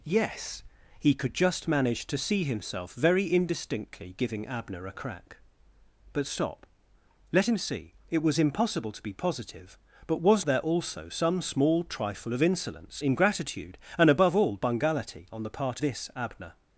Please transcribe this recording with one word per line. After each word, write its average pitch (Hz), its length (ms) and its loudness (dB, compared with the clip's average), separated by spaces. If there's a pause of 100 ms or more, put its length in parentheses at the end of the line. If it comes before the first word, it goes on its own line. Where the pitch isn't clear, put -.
Yes! - 600 -2 (360)
he 147 160 4
could 135 180 -4
just 180 340 0
manage 131 400 2
to 143 100 -2
see 202 260 0
himself 104 500 -4
very 180 340 4
indistinctly 165 880 -2
giving 110 300 -2
Abner 101 400 -6
a 95 40 -8
crack; - 460 -10 (760)
but 143 140 -2
stop! - 400 -4 (640)
let 175 160 4
him 233 100 2
see, 82 360 -6 (160)
it 160 140 0
was 151 160 4
impossible 151 520 2
to - 120 -16
be 104 100 -6
positive, - 640 -6 (300)
but 160 160 0
was 196 220 6
there 135 140 2
also 160 500 -2
some 170 320 0
small 160 420 2
trifle 107 480 -6
of 123 120 2
insolence, 170 580 -2
ingratitude, 139 800 0 (200)
and 170 120 8
above 160 260 6
all 156 220 2
bungality, 120 760 -2
on 113 120 -8
the 110 80 -6
part 131 300 -4
this 143 340 -2
Abner? 113 420 -8 (220)